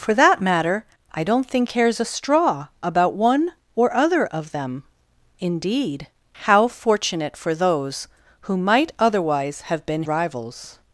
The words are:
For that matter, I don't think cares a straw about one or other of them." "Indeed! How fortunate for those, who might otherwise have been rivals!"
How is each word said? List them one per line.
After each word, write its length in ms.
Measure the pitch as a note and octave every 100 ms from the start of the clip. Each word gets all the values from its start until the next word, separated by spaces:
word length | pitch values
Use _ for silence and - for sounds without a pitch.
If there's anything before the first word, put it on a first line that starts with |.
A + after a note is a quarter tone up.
For 140 | -
that 260 | G#3+ D#4+ F#4+
matter, 420 | F#3 E3+ E3 G3+ - _ _
I 120 | -
don't 240 | E3 A#3+ C4
think 220 | B3+
cares 360 | A#3+ A#3+ A#3 A3
a 60 |
straw 600 | A#3 - - D4+ E4+ C#3+ C#3+ _
about 320 | F3 F3 F3+
one 380 | F#3+ A3+ C#4 E4+ _ _
or 160 | - A#3+
other 320 | A#3+ D#4 E4+ A3+
of 240 | D#3 D#3
them." 320 | D3 C3 B2+ - _ _ _ _ _
"Indeed! 680 | F3+ E3+ F3 B3+ A3+ C#3 C#3+ _ _ -
How 220 | - G3+ A#3
fortunate 680 | - A#3 G#3 - E3+ D3+
for 200 | - E3+
those, 520 | D#3+ F#3 D#3 C#3 - - _ _ _
who 180 | - F#3+
might 340 | F#3 A#3+ D#4+ -
otherwise 600 | A3+ G#3 D#3+ C#3+ C#3 - -
have 140 | D#3+ -
been 160 | D#3 D#3
rivals!" 760 | D#3 E3+ B2+ A#2 - - - _